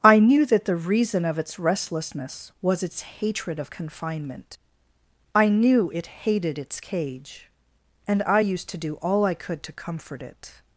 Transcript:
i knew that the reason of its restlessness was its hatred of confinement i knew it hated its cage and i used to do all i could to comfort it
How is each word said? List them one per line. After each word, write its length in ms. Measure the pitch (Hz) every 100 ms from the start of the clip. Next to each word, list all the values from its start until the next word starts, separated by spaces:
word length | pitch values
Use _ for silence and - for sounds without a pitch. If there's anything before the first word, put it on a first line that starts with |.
i 140 | 214 214
knew 300 | 220 285 285
that 180 | 175
the 100 | -
reason 500 | 170 170 220 226 190
of 120 | 165 156
its 220 | 156 -
restlessness 920 | 165 196 - 160 160 147 131 - - _
was 220 | 185 185
its 200 | 175 -
hatred 580 | - - 214 208 - 156
of 100 | -
confinement 880 | - 156 - 160 160 143 123 - - _ _ _ _ _ _ _
i 120 | 208 214
knew 440 | 208 240 254 175
it 320 | 170 - -
hated 320 | - 208 170 147
its 220 | 135 -
cage 720 | - 180 143 131 139 - _ _ _ _ _ _ -
and 160 | 202
i 160 | 190 208
used 320 | 214 180 -
to 80 | 175
do 160 | 156 151
all 300 | 175 202 202
i 80 |
could 300 | 175 - 160
to 80 | -
comfort 500 | - - 165 - 131
it 400 | 127 - - - _